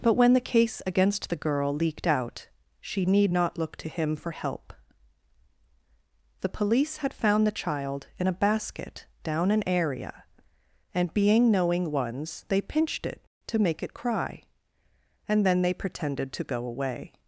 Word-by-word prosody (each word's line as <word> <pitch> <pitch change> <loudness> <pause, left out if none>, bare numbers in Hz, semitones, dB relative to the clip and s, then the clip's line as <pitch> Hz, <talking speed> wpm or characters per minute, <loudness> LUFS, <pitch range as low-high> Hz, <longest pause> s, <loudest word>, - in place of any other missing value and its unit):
But 230 -2 +5
when 245 +1 +7
the 255 - +5
case 230 -2 +2
against 190 +2 +2
the 175 - -1
girl 145 -2 -1
leaked 160 +3 -2
out, 130 -7 0 0.3
she 185 - -3
need 200 +1 +4
not 175 -1 +1
look 160 -1 -4
to 160 - -7
him 155 -1 -1
for 170 +3 -7
help. - - -7 1.7
The - - -1
police 255 +9 +1
had 275 -3 -3
found 215 0 +3
the 215 - +3
child 140 -6 -4
in 185 - 0
a 185 - +2
basket 210 +4 -2 0.2
down 165 +4 +1
an 215 -2 +1
area, 165 -8 -1 0.7
and 180 -2 0
being 215 +3 +5
knowing 175 -3 +2
ones 140 +2 -4
they 195 0 +2
pinched 315 +8 -1
it - - -6 0.3
to 225 - 0
make 170 -7 +1
it - - -6
cry, 235 -2 -3 0.8
and 210 -1 +3
then 180 -1 +4
they 180 0 +2
pretended 150 -8 -4
to - - -3
go 120 -2 -4
away. 125 +1 -5
180 Hz, 165 wpm, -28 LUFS, 155-210 Hz, 1.7 s, when